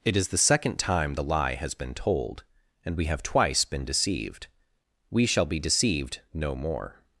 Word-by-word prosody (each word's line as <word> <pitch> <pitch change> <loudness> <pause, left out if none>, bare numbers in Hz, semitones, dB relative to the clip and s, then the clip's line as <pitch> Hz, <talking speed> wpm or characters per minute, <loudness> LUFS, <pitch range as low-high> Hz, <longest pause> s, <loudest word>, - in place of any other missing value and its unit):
It 110 -3 +2
is 95 -2 +1
the 90 - -4
second 145 +5 +5
time 80 -7 0
the 70 - -4
lie 75 -3 0
has - - -6
been 65 - -9
told, - - -3 0.4
and 85 -1 -6
we 85 - -1
have 75 -2 -3
twice - - +3
been 70 -1 -7
deceived. 65 +1 -1 0.6
We 120 +2 +3
shall - - +3
be 80 - -4
deceived 70 -2 +1
no 75 -4 -4
more. 80 +5 -7
80 Hz, 185 wpm, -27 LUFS, 70-90 Hz, 0.6 s, second